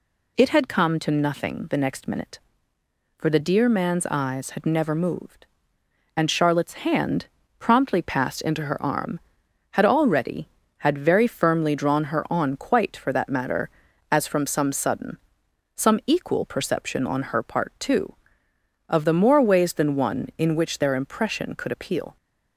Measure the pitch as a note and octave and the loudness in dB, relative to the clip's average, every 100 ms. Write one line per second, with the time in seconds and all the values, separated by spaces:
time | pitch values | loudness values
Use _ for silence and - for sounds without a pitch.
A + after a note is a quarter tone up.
0 | _ _ _ - C4 D#4 C4+ - E3 D#3+ | _ _ _ 2 4 4 2 0 2 0
1 | - D3 D3 C#3+ - - - C#3+ C3+ - | 0 0 0 -2 -6 -6 -4 -2 -2 -4
2 | - - - - _ _ _ _ _ _ | -8 -8 -8 -16 _ _ _ _ _ _
3 | _ _ D#3+ D3+ D3+ F#3+ B3 G#3 F3+ F3 | _ _ 0 0 2 2 4 2 0 -2
4 | - D3 C3 C3 - - D#3 D#3+ D#3 D#3 | -2 -2 -2 -4 -8 -6 -2 0 0 -2
5 | F3 D3+ - _ _ _ _ _ _ _ | -2 -4 -12 _ _ _ _ _ _ _
6 | _ - D#3+ - F3 E3+ E3 - D#4+ C#4+ | _ -2 -2 2 4 4 0 -6 -2 0
7 | C#3+ - - _ _ _ - A#3+ C#4 F3+ | 0 -4 -6 _ _ _ 4 4 4 0
8 | - C#3 C3 - - D#3 C#3+ - C#3 - | 0 -2 -2 -2 -4 -4 -4 -4 -2 -4
9 | - E3+ _ _ _ _ _ - G3+ C4+ | -6 -10 _ _ _ _ _ 2 4 4
10 | C#4+ C#3+ - - D#3+ _ _ _ D3 C#3+ | 4 2 -2 -10 -14 _ _ _ -2 2
11 | C#3+ F#3+ A#3+ - E3 E3 D#3 D3 C#3+ D3 | 2 4 2 2 2 2 0 0 2 2
12 | D3 D3+ - E3+ C#3 C#3 - B3 - - | 0 -4 -2 -2 -2 -4 0 0 0 -4
13 | - C3 - C3+ C3 E2+ - _ _ _ | -2 -2 -2 -4 -2 -4 -6 _ _ _
14 | _ D3+ - D3+ C#3+ - C#3+ - C#3 - | _ 0 0 -4 -2 -2 -2 -2 -4 -4
15 | - - _ _ _ _ _ - A3 A3 | -8 -14 _ _ _ _ _ 0 2 2
16 | - E4+ - G#2 - C3+ - - - C3+ | 0 -2 0 -4 -4 -6 -4 -4 -4 -4
17 | C3 C3 C3+ A#2 - B2 - _ - B3 | -4 -4 -2 -4 -2 -6 -6 _ -2 0
18 | - _ _ _ _ _ _ _ - E3 | -2 _ _ _ _ _ _ _ -2 0
19 | D#3 E3 A3 D4 A#3 F#3 F3 - D3+ C#3 | 2 2 4 4 6 4 2 0 0 0
20 | A#2+ B2+ - - D#3+ D#3 E3 - C#3+ C3 | -2 -2 -8 -2 -2 0 -2 -2 -2 -2
21 | C#3 - G#3+ - - - - B2 - - | -6 -4 -4 -4 -8 -8 -8 -10 -6 -6
22 | - _ _ _ _ | -6 _ _ _ _